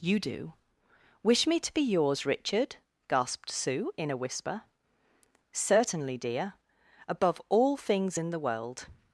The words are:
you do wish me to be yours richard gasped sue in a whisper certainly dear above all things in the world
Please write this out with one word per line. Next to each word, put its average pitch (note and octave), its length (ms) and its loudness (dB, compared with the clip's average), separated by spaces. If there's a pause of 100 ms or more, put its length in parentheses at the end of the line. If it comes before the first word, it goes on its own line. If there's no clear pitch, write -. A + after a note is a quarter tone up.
you G3 160 2
do D3+ 340 -6 (680)
wish A#3+ 240 4
me E4 140 2
to - 160 -6
be D#4 60 2
yours E3 440 2
richard G3 520 -2 (300)
gasped - 440 -2
sue E3+ 460 -4
in D#3 120 -4
a C3+ 80 -4
whisper B2+ 460 -6 (880)
certainly E3 680 2
dear B2+ 380 -4 (520)
above F3 320 0 (100)
all C4 280 4
things F#3+ 400 0
in E3 140 -2
the E3+ 100 -4
world A#2+ 480 -4 (260)